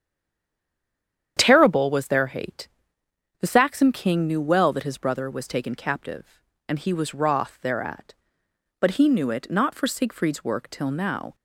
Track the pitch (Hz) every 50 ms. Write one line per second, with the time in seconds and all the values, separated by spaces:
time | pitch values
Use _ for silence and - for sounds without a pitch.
0 | _ _ _ _ _ _ _ _ _ _ _ _ _ _ _ _ _ _ _ _
1 | _ _ _ _ _ _ _ - - - 254 320 320 208 151 139 139 139 147 139
2 | 135 - 139 135 135 131 - - - - _ - - _ _ _ _ _ _ _
3 | _ _ _ _ _ _ _ _ - - - 240 254 285 - - 277 269 240 -
4 | - 185 175 170 165 156 156 156 147 147 170 185 180 151 123 135 - 143 135 -
5 | - 135 127 127 135 135 127 131 - - - 127 123 123 117 - - 151 143 -
6 | - - 80 69 - _ _ _ _ _ _ _ _ - 147 151 - 190 180 160
7 | 156 - - 139 156 151 143 135 - - - _ - 131 123 113 120 95 - -
8 | _ - - _ _ _ _ _ _ _ _ _ _ _ _ _ - 185 190 -
9 | 285 302 269 185 139 123 113 120 - - 170 196 262 311 - - - 247 - -
10 | 262 226 - - 185 156 143 - _ 120 107 - - - - - 143 135 139 156
11 | 196 196 135 - - 60 - _